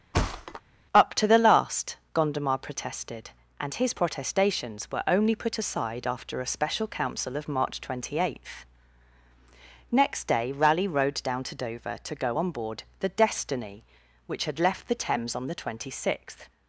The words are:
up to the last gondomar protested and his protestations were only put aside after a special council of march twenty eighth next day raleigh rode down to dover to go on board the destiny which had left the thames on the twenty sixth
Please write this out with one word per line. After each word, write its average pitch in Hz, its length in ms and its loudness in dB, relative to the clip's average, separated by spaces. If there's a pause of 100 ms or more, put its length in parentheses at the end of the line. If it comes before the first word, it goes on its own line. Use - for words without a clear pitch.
(920)
up - 240 6
to 214 120 2
the 220 100 8
last 180 600 4 (160)
gondomar 147 440 2
protested - 720 -10 (300)
and 143 160 -4
his 247 180 0
protestations 151 960 -2
were - 160 -4
only 214 300 4
put - 240 -4
aside 120 480 -4
after 127 320 -4
a 127 80 -4
special - 400 -2
council 127 480 -4
of 151 140 -4
march 135 320 0
twenty 131 380 -6
eighth - 460 -4 (1300)
next - 360 2
day 123 260 2
raleigh 156 340 4
rode 143 380 2
down 127 180 -2
to - 140 -10
dover 113 400 -6
to - 180 -8
go 123 240 0
on 175 140 0
board 110 320 -6 (160)
the 190 100 -2
destiny 123 760 0 (400)
which 147 180 -4
had 143 140 -4
left 180 280 0
the - 80 0
thames 120 400 -2
on 127 120 -4
the 165 80 -4
twenty - 480 -8
sixth - 480 -4 (180)